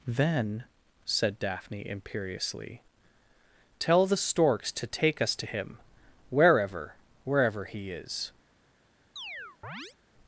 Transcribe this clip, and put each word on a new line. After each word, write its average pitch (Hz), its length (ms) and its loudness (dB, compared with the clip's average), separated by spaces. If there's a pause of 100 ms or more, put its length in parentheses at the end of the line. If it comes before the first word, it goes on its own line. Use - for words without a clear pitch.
"Then," 120 560 0 (400)
said - 360 0
Daphne 101 460 -6
imperiously, 98 920 -8 (1000)
"tell 180 260 6
the 190 100 2
storks 151 580 2
to - 120 -6
take - 380 0
us - 140 0
to - 100 -8
him - 340 -8 (520)
wherever 107 680 4 (260)
wherever 120 400 2
he 98 300 -8
is." - 400 -10 (1900)